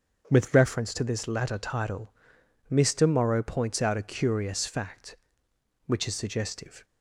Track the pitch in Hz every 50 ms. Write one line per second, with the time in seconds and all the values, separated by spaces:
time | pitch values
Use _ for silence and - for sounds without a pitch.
0 | _ _ _ _ _ - 139 123 - - - 131 131 - - - 113 - - -
1 | 127 117 120 107 - - 113 113 123 117 113 101 - - - 120 110 104 98 98
2 | 110 - _ _ _ _ _ _ _ _ _ _ _ _ 131 139 143 - - -
3 | 156 160 151 131 120 117 113 113 113 - - 131 120 110 - - 123 107 107 107
4 | 101 - - - 139 123 110 107 101 98 95 - - - - 135 101 92 - _
5 | - - - _ _ _ _ _ _ _ _ _ _ _ _ _ _ - 123 113
6 | - - 101 - - 104 - 117 107 - - - - - - - - _ _ _